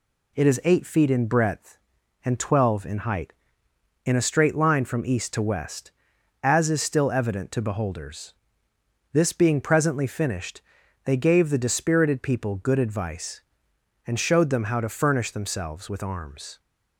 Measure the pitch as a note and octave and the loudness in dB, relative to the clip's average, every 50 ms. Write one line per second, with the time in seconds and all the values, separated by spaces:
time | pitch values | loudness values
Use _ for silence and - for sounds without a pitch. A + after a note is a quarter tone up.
0 | _ _ _ _ _ _ _ C#3 C#3+ C#3+ C3 A#2+ - E3+ F3+ - - - - D#3+ | _ _ _ _ _ _ _ 2 4 4 2 2 4 2 2 2 2 0 2 2
1 | D#3 C3+ C3 B2 A#2+ G#2+ B2 A#2+ A#2 G#2 F2 - _ - - _ _ _ _ _ | 4 4 4 0 0 2 2 2 2 2 0 -4 _ -20 -20 _ _ _ _ _
2 | _ _ _ _ _ B2+ B2 A#2 - - D3+ C#3+ B2+ A#2 G#2+ G2+ G2+ D2 G2+ G2+ | _ _ _ _ _ -4 -2 -2 0 2 4 4 4 4 2 0 -4 -6 -6 -6
3 | G2 A#2 G#2 F2 C#2+ - _ _ _ _ _ _ _ _ _ _ _ _ _ _ | -4 -4 -4 -4 -6 -8 _ _ _ _ _ _ _ _ _ _ _ _ _ _
4 | _ C3 B2+ B2+ A#2+ - - D#3+ D#3 C#3+ B2+ C#3+ D#3 D#3+ D#3 C#3 B2 - - A#2+ | _ 0 0 0 0 0 2 2 2 2 2 2 2 2 2 2 0 -2 -4 -4
5 | - B2 C3 A2+ - - - A#2 G#2+ G#2+ G#2 E2 D2+ - - - _ - _ _ | -2 -2 -2 -2 -2 -4 -4 -2 -2 -2 -2 -4 -6 -10 -14 -16 _ -20 _ _
6 | _ _ _ _ _ _ _ _ - C3+ D3 E3 D#3+ D#3 D#3+ C#3+ - - - D3+ | _ _ _ _ _ _ _ _ 0 2 2 2 2 0 -2 -2 -4 0 0 2
7 | C#3+ B2+ A2 C3 B2 A#2 G2 G2+ F2+ - - B2 G#2+ G#2+ F#2 A2 A2 G2 F2 E2 | 2 2 0 0 0 -2 -4 -4 -6 -6 -6 -4 -4 -4 -4 -2 -4 -4 -4 -8
8 | C#2+ C#2 D2+ - - - _ _ _ _ _ _ _ _ _ _ _ _ _ _ | -10 -12 -14 -16 -18 -20 _ _ _ _ _ _ _ _ _ _ _ _ _ _
9 | _ _ - C#3+ E3+ - - - F3+ E3 D3+ C3+ - - D#3+ D#3 D3 E3 C3+ C#3 | _ _ 0 2 2 2 2 2 4 4 4 0 2 2 2 2 4 2 -2 -2
10 | C#3+ B2+ - - D#3+ C3+ G2 F2+ - - - - _ _ _ _ _ _ _ _ | -4 -4 -2 -4 -2 -2 -2 -6 -8 -12 -16 -18 _ _ _ _ _ _ _ _
11 | _ - C3+ B2+ C#3 D#3+ E3+ F3 E3+ D3+ D3 C3 A#2+ A#2+ - - - E3 E3 E3 | _ -2 -2 2 2 4 4 4 4 2 0 -2 0 -2 -4 -2 0 2 4 4
12 | D#3+ D3 C#3+ B2 - - B2+ A#2 - G#2+ G2+ F#2+ _ B2 C3+ C3+ B2+ A2 G#2 G#2+ | 4 2 2 -2 -2 -4 -4 -2 -2 -6 -6 -4 _ 0 2 2 0 -2 -2 -6
13 | F2+ E2 D#2+ E2 - - - - _ _ _ _ _ _ _ _ _ _ _ _ | -6 -6 -8 -10 -12 -14 -14 -16 _ _ _ _ _ _ _ _ _ _ _ _
14 | _ - A#2+ A#2 - - E3+ E3+ E3+ C#3 C3+ A#2+ G#2+ G#2 A#2+ A#2+ A2+ G#2+ - - | _ -6 -4 -4 0 2 4 4 4 2 0 -2 -2 -2 -2 -4 -4 -4 -4 0
15 | D#3 D3 C#3 B2+ A2 - - G#2+ G2+ - - G2+ F2 D#2 D#2 F#2 - - G2+ F#2+ | 0 2 2 0 -2 -4 -6 -8 -6 -6 -6 -6 -6 -8 -10 -12 -10 -10 -8 -6
16 | G#2 F#2+ F#2+ F2 D#2+ C#2+ C#2 - - - - _ _ _ _ _ _ _ _ | -6 -6 -6 -8 -10 -12 -14 -18 -18 -18 -18 _ _ _ _ _ _ _ _